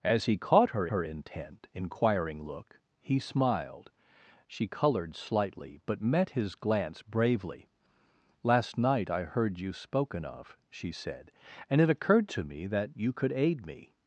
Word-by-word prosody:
As 115 0 +3
he 110 -3 +3
caught 210 - +6
her - - -1
her 95 -5 -1
intent, 80 -2 -11
inquiring 90 -4 0
look, 75 - -13 0.2
he 135 0 0
smiled; 130 -1 -1 0.6
she - - -4
colored 115 - 0
slightly, 105 -4 -3
but - - -3
met 165 +12 +2
his 100 -9 -3
glance 105 -7 -1
bravely. 115 -4 -1 0.8
"Last 120 -1 +3
night 125 -4 +2
I 90 - -1
heard 105 -1 -2
you 95 0 -6
spoken 135 -11 -3
of," - - -14
she - - -8
said, - - -10 0.4
"and 140 +3 +4
it 165 - +6
occurred 205 +7 +5
to 95 - -4
me 75 +4 -10
that 105 0 -2
you 120 +4 -1
could 130 +1 -1
aid 145 -3 +1
me." - - -15
110 Hz, 160 wpm, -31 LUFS, 90-135 Hz, 0.8 s, caught